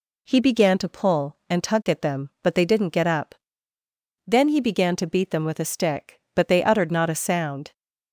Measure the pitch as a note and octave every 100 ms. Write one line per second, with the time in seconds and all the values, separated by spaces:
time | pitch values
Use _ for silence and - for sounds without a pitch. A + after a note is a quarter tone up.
0 | _ _ - C4 C4 A#3 G3 F#3 F3+ -
1 | G3 D#3+ C#3+ _ _ F3 - A3 G3+ D#3+
2 | D3+ C3+ C#3 _ F3+ F3+ F3 A3 F#3+ E3+
3 | E3+ D#3+ - - _ _ _ _ _ _
4 | _ _ - A#3 D4 D4+ B3 G3 F3+ F3+
5 | E3 F#3 F#3+ E3 D#3 D#3 D#3+ - F3 C#3+
6 | _ _ _ - E3+ C#3+ - A3 E3 E3+
7 | E3 D#3+ - F3 D#3 C#3 D3+ _ _ _
8 | _